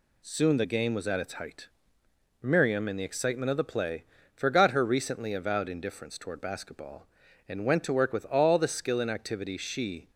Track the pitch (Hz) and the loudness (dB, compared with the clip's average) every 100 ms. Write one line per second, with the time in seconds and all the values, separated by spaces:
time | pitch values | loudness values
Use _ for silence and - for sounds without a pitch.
0 | _ _ - - 156 139 104 113 113 110 | _ _ -12 2 4 4 2 0 0 -2
1 | 95 95 87 - 82 - - _ _ _ | -2 -2 -4 -10 -12 -14 -20 _ _ _
2 | _ _ _ _ 123 175 127 104 107 98 | _ _ _ _ 2 4 4 2 -2 -4
3 | 95 - 123 123 131 139 143 117 87 82 | -6 -4 -4 -2 -2 -2 -2 -4 -4 -6
4 | _ _ _ _ 135 151 190 135 117 131 | _ _ _ _ 2 4 4 4 2 0
5 | - 123 110 98 92 104 92 87 98 - | -2 -6 -4 -4 -2 -2 -2 -6 -8 -10
6 | 76 - - 80 92 95 - - 73 73 | -16 -12 -12 -8 -8 -8 -10 -4 -4 -4
7 | - _ _ _ - 98 107 165 - 131 | -18 _ _ _ -10 -2 2 2 2 2
8 | 131 107 - 135 160 170 160 - - 120 | 2 0 0 4 6 6 2 -2 0 0
9 | 117 107 - 107 98 92 - - 113 85 | 0 -4 -4 -6 -4 -6 -6 -4 -4 -6
10 | - | -12